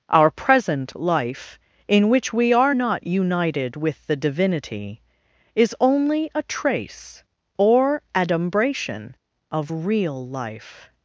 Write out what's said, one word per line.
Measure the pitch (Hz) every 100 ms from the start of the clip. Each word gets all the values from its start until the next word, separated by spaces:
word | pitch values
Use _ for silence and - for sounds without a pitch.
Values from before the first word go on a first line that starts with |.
| -
Our | 160 156
present | - - 269 196 143 131 -
life, | 170 165 123 131 - - _ _ -
in | 208 208
which | 254 -
we | 226 240
are | 240 269
not | 254 247 185
united | 175 190 185 180 170 147 127 147
with | 156 - -
the | 143
divinity, | 147 143 190 165 - 104 101 110 _ _ _ _ _
is | - 226 -
only | 254 277 285 302 311
a | 302
trace | - - 285 180 98 - - - _ _ _ -
or | 202 247 269 294 _
adumbration | - 180 165 175 202 254 269 - 107 110 127 _ _ _
of | 156 151
real | 160 170 220 175 135 127
life. | 135 117 110 - - - _